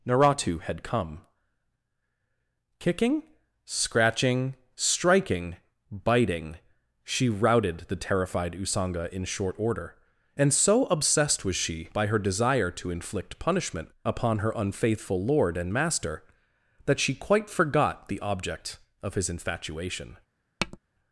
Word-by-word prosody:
Naratu 130 - +4
had - - -7
come. 75 -1 -5 1.5
Kicking, 230 - +1 0.4
scratching, 125 +3 +2 0.2
striking, 105 - +3 0.3
biting, 95 -7 +1 0.5
she 130 -2 +1
routed 110 -5 +2
the 85 +3 -6
terrified 90 -2 -2
Usanga 90 -2 -3
in 95 0 -7
short 95 0 -3
order, 115 +2 -3 0.4
and 140 0 +4
so 200 - +6
obsessed 150 - +4
was 95 -2 -1
she 80 0 -2
by 105 0 +1
her 110 +2 +2
desire 105 +1 +1
to 90 - -9
inflict 85 -1 -7
punishment - - -2
upon 110 -2 0
her 110 +1 -1
unfaithful 100 -2 -1
lord 115 - +2
and 90 +1 -4
master 155 +8 -1 0.6
that 140 -1 +2
she 135 - +3
quite 205 +10 +1
forgot 170 -8 +1
the 100 - -6
object 100 -2 -5 0.2
of - - -6
his 95 -2 0
infatuation. 85 0 -7
105 Hz, 115 wpm, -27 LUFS, 90-135 Hz, 1.5 s, so